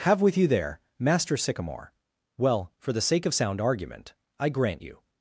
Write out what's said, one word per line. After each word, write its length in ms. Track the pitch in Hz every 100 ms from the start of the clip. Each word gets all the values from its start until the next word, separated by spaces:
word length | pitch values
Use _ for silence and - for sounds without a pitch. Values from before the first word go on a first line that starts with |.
Have 140 | 175 196
with 160 | 202
you 120 | 175 175
there, 320 | 113 76 71 _ _
master 400 | 127 170 - 147
Sycamore!' 560 | - - 85 62 - _ _ _ _
'Well, 360 | - 131 110 90 _
for 120 | -
the 140 | 110
sake 220 | - 170 170
of 80 |
sound 260 | - 107 98
argument, 540 | 117 120 73 58 - _ _ _
I 80 | 147
grant 340 | 135 117 82
you. 220 | - - _ _